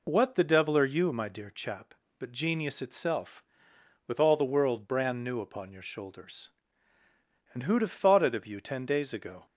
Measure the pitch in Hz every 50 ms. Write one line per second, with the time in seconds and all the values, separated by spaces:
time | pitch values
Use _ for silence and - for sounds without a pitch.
0 | _ 160 151 202 247 254 - - 170 147 160 156 156 151 151 147 139 135 139 160
1 | 180 175 127 113 107 104 92 107 104 101 _ - - 120 104 95 - _ - _
2 | _ _ _ _ 135 120 123 120 151 165 165 160 156 143 - - 135 - - -
3 | - 170 165 117 92 - - - _ _ _ _ _ _ _ _ _ _ _ _
4 | _ - 120 - 151 156 156 151 143 127 139 143 143 135 120 110 104 - 131 131
5 | 131 131 123 123 120 123 123 117 101 - - 104 95 95 98 95 92 - - 113
6 | 101 95 - 95 90 - - - - - _ _ _ _ _ _ _ _ _ _
7 | _ _ _ _ _ _ _ _ _ _ - 123 127 156 220 240 220 185 - -
8 | - 190 196 196 175 131 113 107 - 107 104 101 _ - 139 131 127 127 143 147
9 | 147 123 117 101 - 95 92 90 - _ _